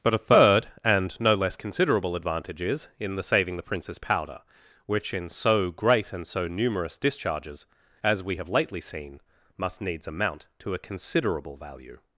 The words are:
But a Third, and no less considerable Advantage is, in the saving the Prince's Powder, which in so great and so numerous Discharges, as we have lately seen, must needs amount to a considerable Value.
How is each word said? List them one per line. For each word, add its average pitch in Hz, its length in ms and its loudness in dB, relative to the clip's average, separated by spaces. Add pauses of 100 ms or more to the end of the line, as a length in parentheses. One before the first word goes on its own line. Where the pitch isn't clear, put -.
But 113 120 4
a - 20 0
Third, 110 500 8 (160)
and 98 360 2
no 110 160 6
less 95 200 0
considerable 104 600 0
Advantage 82 460 -4
is, 110 260 -2 (120)
in 98 160 -4
the 95 80 -4
saving 90 320 2
the 85 80 -8
Prince's - 360 -6
Powder, 78 400 -2 (480)
which 104 260 -2
in 87 160 -4
so 104 400 2
great 107 420 2
and 87 140 -8
so 90 220 -4
numerous 92 500 -2
Discharges, 78 680 -4 (380)
as 107 200 2
we 90 140 -4
have 82 120 -8
lately 104 320 -2
seen, 71 400 -12 (380)
must 92 240 -6
needs 85 260 -6
amount 80 400 -4 (120)
to 98 140 -6
a 90 60 -4
considerable 85 800 -2
Value. 65 420 -16 (180)